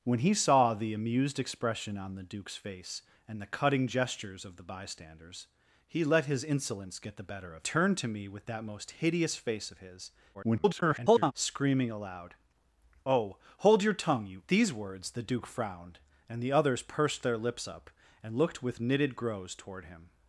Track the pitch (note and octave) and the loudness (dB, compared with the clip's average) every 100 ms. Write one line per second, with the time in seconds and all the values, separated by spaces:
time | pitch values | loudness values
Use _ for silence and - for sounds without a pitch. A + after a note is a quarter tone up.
0 | B2 A#2+ D#3 G#3 - C3+ A#2+ G#2 A2 G#2+ | 2 2 4 4 6 8 6 4 -4 -2
1 | A2+ B2 C#3 C#3 B2 - A#2 A2 - G2+ | 0 0 0 -2 -6 -2 -2 -2 -6 -8
2 | F#2+ F#2+ F2+ G#2 F#2 - G#2 F#2 E2+ - | -8 -10 -10 -10 -10 -10 -10 -12 -12 -14
3 | _ _ - A2 G2+ - C#3+ C3+ B2+ B2 | _ _ -12 -10 -8 0 2 4 2 0
4 | B2+ - G#2 F#2+ G2+ F2 F2+ F#2+ G2 - | 0 -4 -10 -12 -14 -16 -14 -12 -12 -14
5 | D#2+ D#2+ E2 F#2 - _ _ _ _ D#3+ | -16 -18 -16 -16 -18 _ _ _ _ -2
6 | D3+ D#3+ D3 C3+ D#3 C#3+ - G2+ F#2+ - | 4 4 4 -2 0 -2 -2 -8 -8 -12
7 | A2 - F#2+ G2 F2+ D#2+ - D#3 F#3+ F#3+ | -12 -12 -10 -10 -10 -10 -2 2 4 2
8 | A#2+ G#2 G2 G2+ - A2+ A2 G#2 - - | -2 -6 -8 -10 -10 -8 -8 -10 -14 -2
9 | E3 E3+ D#3+ - - G#2+ - - F#2 F#2 | 0 2 0 0 -4 -4 -6 -14 -18 -16
10 | - _ _ G2+ A2 A2+ G3+ - E3+ C#3 | -18 _ _ -4 2 4 4 2 0 2
11 | B2 D3+ D3+ - - - C#3 C3+ A#2+ G#2+ | 6 6 6 0 -6 0 2 2 0 -4
12 | G2 F2+ F2+ - _ _ _ _ _ _ | -8 -10 -14 -18 _ _ _ _ _ _
13 | C3 C3 A2 - - - G3 A3 G#3+ G3+ | 2 2 2 -8 -20 4 8 8 6 2
14 | - C3 G2 F#2 - F#3+ A#3 A2+ G2 F#2+ | 2 2 0 -12 2 4 4 0 -8 -8
15 | - A#2+ A2+ B2 - - G#2+ F2 F2 E2+ | -8 -8 -2 -2 -2 -4 -4 -6 -14 -18
16 | _ _ - A#2 B2 C#3 C#3+ A#2+ - - | _ _ -12 -6 4 4 4 0 -4 0
17 | D3 - B2+ A2+ A#2 A#2 - E2 - _ | 0 2 -2 0 -2 -4 -12 -12 -18 _
18 | _ _ A2 A2+ E3+ - B2 A#2 A#2+ C#3 | _ _ -6 0 0 0 -6 -2 0 2
19 | C#3+ A#2 A#2 G2+ F2+ - - F#2+ E2 E2+ | 2 0 -4 -4 -10 -14 -12 -12 -12 -18
20 | E2 _ | -20 _